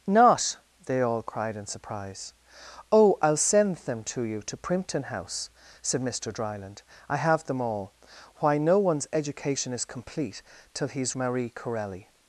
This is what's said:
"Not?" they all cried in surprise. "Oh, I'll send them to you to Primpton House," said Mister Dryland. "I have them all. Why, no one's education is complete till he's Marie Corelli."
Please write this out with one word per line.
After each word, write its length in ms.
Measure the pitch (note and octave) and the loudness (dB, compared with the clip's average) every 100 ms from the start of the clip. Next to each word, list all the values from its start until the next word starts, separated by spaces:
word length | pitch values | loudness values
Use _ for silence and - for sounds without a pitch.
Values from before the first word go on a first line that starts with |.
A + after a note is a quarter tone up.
| - | 4
"Not?" 500 | G#3 A#3+ E3+ - - _ _ - | 8 8 8 0 -6 _ _ -2
they 160 | C3 | 0
all 180 | A#2+ A#2 | 2 0
cried 340 | - A#2+ A2 | -4 -4 -4
in 120 | G#2 G2+ | -4 -10
surprise. 680 | - - G#2+ G2 F#2+ - _ _ - - - - | -12 -10 -10 -8 -12 -14 _ _ -20 -20 -20 4
"Oh, 280 | A3 G#3+ - | 6 8 6
I'll 160 | D#3 D3+ | 2 2
send 380 | - G#3 G#3 | 4 4 4
them 280 | E3 - A2+ | -2 -6 -6
to 180 | G#2+ - | -6 -4
you 180 | A2+ G#2+ | -4 -4
to 160 | - C3+ | -8 -10
Primpton 480 | - F3+ F#3 D#3 | -4 -4 -2 -6
House," 460 | A#2+ G#2 E2 - - _ - - | -4 -8 -6 -8 -10 _ -20 -8
said 180 | - C3+ | -4 -2
Mister 300 | B2+ - A#2 | -2 -4 -8
Dryland. 500 | G#2 G#2+ G#2 G2 G2+ _ - - | -6 -6 -6 -12 -16 _ -20 -6
"I 100 | C#3 | 0
have 260 | D#3+ D#3+ | 2 2
them 180 | - C3 | 2 -4
all. 320 | A#2+ G#2 F#2+ _ - - - - | -2 -4 -6 _ -20 -20 -20 0
Why, 200 | D3+ D3 | 2 4
no 220 | D#3 G3 | 4 4
one's 280 | F#3+ D3+ - | 4 0 -2
education 600 | D#3 D3 - D3 C#3 E3+ | -4 -4 -6 -4 -4 -4
is 120 | A#2+ | -6
complete 560 | - C3 - - B2 - - - - | -8 -10 -10 -6 -6 -8 -18 -20 -14
till 140 | - C#3 | -6 -4
he's 280 | C#3+ B2 | -2 -4
Marie 360 | C3+ B2 B2+ A#2+ | -2 -2 0 -4
Corelli." 600 | - B2 A2+ G#2 F#2 G2+ _ | -6 -6 -4 -4 -8 -14 _